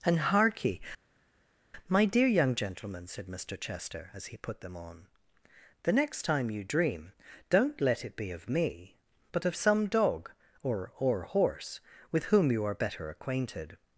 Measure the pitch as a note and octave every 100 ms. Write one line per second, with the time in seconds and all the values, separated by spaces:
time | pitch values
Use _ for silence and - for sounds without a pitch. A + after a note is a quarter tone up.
0 | F3 E3+ D3 G3+ A3 - A2+ F2+ - -
1 | _ _ _ _ _ _ _ - - F#3+
2 | G#3+ A3+ C4 G3+ C3 B2 G2 F2+ G#2 F#2
3 | F2 - F#2+ F#2 - F#2+ - E2+ - D#2+
4 | F2 G2 - G2 - G#2+ F#2 F2+ E2+ E2
5 | F2+ _ _ _ _ - - _ - A3
6 | D4 - - D3 A#2+ G#2+ G2 D3+ E3 E2
7 | F2 _ - - _ F#3+ C#4 D4 C3+ A#2
8 | B2 - G2+ E2+ - D3+ E3 E2+ F2+ _
9 | _ _ _ F3 F3+ - G#3+ G#3+ G#3 A3+
10 | G3 E2 - _ _ _ C3+ G#2+ F#2 -
11 | C3 G#2 - G3 D3+ - - - - -
12 | - D#3+ - G#3 D3+ A2 G#2 G2+ G#2 -
13 | D#2 D#2 - C3 B2 F#2+ D#2 - _